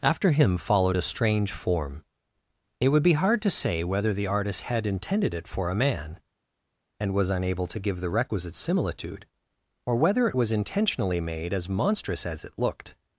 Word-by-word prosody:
After 170 +3 +3
him 140 -12 +4
followed 95 -1 +2
a 90 - +1
strange 105 0 +1
form; 80 -4 -3 0.7
it 130 - +3
would 150 +2 +4
be 165 -3 +4
hard 215 +3 +2
to 205 - +2
say 85 - +1
whether 100 +4 0
the 100 0 -3
artist 100 -2 0
had 115 -3 -2
intended 105 - -1
it 85 - -7
for 90 -2 -4
a 90 - -2
man, 95 - -1 0.8
and 100 -1 -2
was 95 -1 +2
unable 90 -1 -1
to 105 +5 -5
give 95 -2 -3
the 90 -1 -3
requisite 100 -6 -2
similitude, 175 - -1 0.6
or 120 - +2
whether 200 - +3
it - - -4
was 120 -3 +1
intentionally 105 - 0
made 80 +2 -5
as 95 -1 -2
monstrous 115 - 0
as - - -5
it - - -14
looked. - - -4
100 Hz, 180 wpm, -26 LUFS, 90-135 Hz, 0.8 s, him